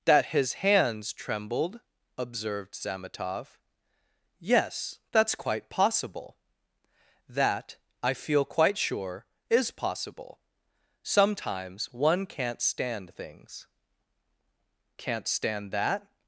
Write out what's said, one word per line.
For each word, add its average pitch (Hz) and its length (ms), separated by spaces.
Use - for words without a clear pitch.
"That 147 220
his 135 260
hands 143 600
trembled?" 123 680
observed 107 580
Zametov, 95 800
"yes, 170 600
that's 220 220
quite 110 360
possible. 190 680
That, 120 500
I 131 100
feel 143 320
quite 185 320
sure, 95 480
is 233 220
possible. - 680
Sometimes 101 920
one 160 360
can't 123 340
stand 113 520
things." - 560
"Can't 113 320
stand 104 420
that?" 110 380